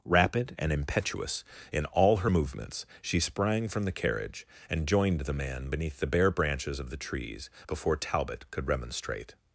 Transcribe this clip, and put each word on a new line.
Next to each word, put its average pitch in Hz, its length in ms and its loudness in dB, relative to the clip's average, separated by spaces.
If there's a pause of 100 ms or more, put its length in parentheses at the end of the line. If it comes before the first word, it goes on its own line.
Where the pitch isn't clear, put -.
Rapid 92 540 4
and 78 140 0
impetuous - 720 -2 (280)
in 76 140 0
all 92 320 6
her 92 140 2
movements, 69 580 0 (160)
she - 160 -2
sprang 107 500 0
from 104 160 -2
the 95 80 -2
carriage, 53 540 -4 (240)
and 78 160 0
joined 95 360 4
the 71 120 -2
man 65 360 -4
beneath 76 280 -4
the - 80 -2
bare 90 240 4
branches 71 480 -2
of 62 120 -8
the 69 60 -8
trees 58 540 -8 (160)
before - 300 0
Talbot - 560 -4
could 67 160 -4
remonstrate. 58 680 -4 (180)